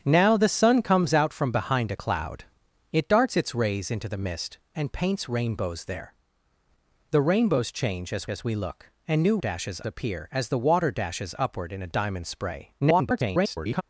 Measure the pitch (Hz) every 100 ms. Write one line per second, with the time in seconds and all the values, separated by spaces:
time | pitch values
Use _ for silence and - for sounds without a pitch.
0 | 139 165 196 220 214 - 226 247 - 190
1 | 165 151 151 - 135 113 - 131 110 98
2 | - 85 78 - - _ _ _ _ 160
3 | - 214 254 - - 117 110 101 90 110
4 | 101 98 95 85 - - _ - 147 -
5 | 180 196 - 120 117 104 92 85 - 107
6 | - _ _ _ _ _ _ _ _ _
7 | _ 151 143 196 233 139 117 - 117 90
8 | 90 101 - 101 117 107 92 - - _
9 | - 156 170 220 113 87 - 90 113 -
10 | 120 90 - 131 123 127 131 175 160 107
11 | 90 - 92 - 131 - 87 95 90 113
12 | 104 92 85 - 95 71 - _ 143 170
13 | 139 247 107 165 202 - 80 185